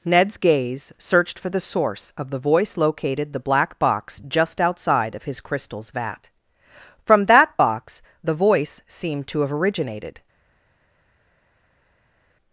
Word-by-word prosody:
Ned's 180 Hz, +4 st, +3 dB
gaze 135 Hz, -5 st, 0 dB
searched 175 Hz, -1 st, +2 dB
for 185 Hz, -, -7 dB
the 190 Hz, -, -1 dB
source -, -, -1 dB
of 145 Hz, -3 st, -9 dB
the 135 Hz, -, -5 dB
voice 160 Hz, +10 st, +1 dB
located 150 Hz, -3 st, -2 dB
the 135 Hz, -, -5 dB
black 135 Hz, +4 st, 0 dB
box -, -, -1 dB
just 160 Hz, +5 st, 0 dB
outside 170 Hz, -10 st, +1 dB
of -, -, -12 dB
his 140 Hz, -5 st, -3 dB
crystals 120 Hz, -7 st, -5 dB
vat. -, -, -8 dB, 0.7 s
From 215 Hz, -2 st, +6 dB
that 265 Hz, +8 st, +7 dB
box 110 Hz, +2 st, 0 dB, 0.2 s
the 160 Hz, -1 st, -1 dB
voice 170 Hz, -3 st, +1 dB
seemed 145 Hz, -5 st, -2 dB
to 150 Hz, -, -1 dB
have 145 Hz, -1 st, -2 dB
originated. 155 Hz, -, -4 dB
155 Hz, 135 wpm, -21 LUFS, 135-180 Hz, 0.7 s, that